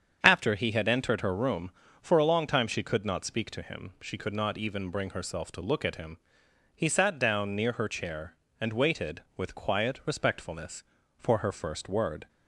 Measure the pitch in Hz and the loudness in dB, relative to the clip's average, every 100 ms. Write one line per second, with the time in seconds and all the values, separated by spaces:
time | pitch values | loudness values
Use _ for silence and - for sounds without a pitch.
0 | _ _ - - 117 101 120 107 101 127 | _ _ 6 6 4 2 2 2 4 2
1 | 131 110 104 92 131 90 90 _ - - | 2 0 2 0 0 0 -4 _ -20 -20
2 | - 165 151 170 151 139 113 - - 113 | 4 6 6 4 4 2 2 -2 0 0
3 | 101 87 - 117 104 - - - 95 - | 0 -2 -2 -4 -4 -8 -10 -12 -12 -14
4 | - 107 - 104 107 92 107 98 95 98 | -12 -6 -4 -2 -2 -2 -4 -4 -4 -4
5 | 95 95 - 87 80 - 90 151 90 - | -4 -6 -6 -6 -6 -8 -2 0 -2 -4
6 | 80 85 _ _ _ _ _ _ 160 - | -12 -14 _ _ _ _ _ _ 0 4
7 | 196 151 120 104 101 101 117 120 107 - | 2 2 2 2 0 0 -2 -2 -4 -4
8 | 90 78 78 _ _ _ 113 110 147 160 | -6 -8 -10 _ _ _ -4 0 0 0
9 | 78 - _ - 92 - - 98 117 - | -6 -6 _ -8 -8 -4 0 0 0 -2
10 | - - 127 - - 82 78 - _ _ | -6 0 0 -2 -10 -10 -10 -14 _ _
11 | _ _ - 110 104 - 82 76 - 101 | _ _ 2 2 2 -2 -6 -6 -4 -2
12 | 95 78 - _ | -2 -4 -14 _